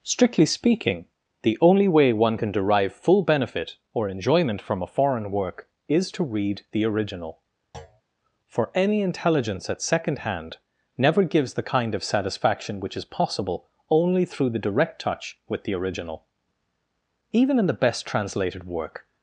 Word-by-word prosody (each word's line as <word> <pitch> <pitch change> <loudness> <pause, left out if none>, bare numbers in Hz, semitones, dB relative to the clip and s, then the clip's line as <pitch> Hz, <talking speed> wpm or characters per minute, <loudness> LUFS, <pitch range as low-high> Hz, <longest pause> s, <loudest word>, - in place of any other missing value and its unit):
Strictly 230 -10 +4
speaking, 200 - +1 0.4
the 110 -1 +2
only 190 +4 +7
way 150 -8 +6
one 115 0 +2
can 110 -4 -3
derive 100 -1 +2
full 190 +4 +4
benefit 150 - -1 0.2
or 110 -4 -1
enjoyment 100 - +1
from 105 -4 -4
a 90 - -5
foreign 130 -7 0
work 100 -3 -5 0.2
is 175 +6 +1
to 180 - -3
read 100 - -3
the 110 0 0
original, 100 -7 -4 1.1
for - - -3
any 205 +3 +2
intelligence 155 - -1
at - - -5
second 165 -4 0
hand 85 -7 -7 0.4
never 155 +10 +4
gives 150 -5 0
the - - -3
kind 120 -4 -1
of - - -4
satisfaction 105 -3 -1
which 95 0 -8
is - - -6
possible - - -3 0.2
only 180 +3 +4
through 135 -7 -2
the 115 - -3
direct 105 -1 -1
touch - - -5
with - - -5
the 100 - -3
original. 90 -3 -6 1.1
Even 260 +3 +4
in 205 - +3
the - - +2
best 120 -3 0
translated 95 -3 -3
work 85 -3 -8
115 Hz, 155 wpm, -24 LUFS, 100-165 Hz, 1.1 s, only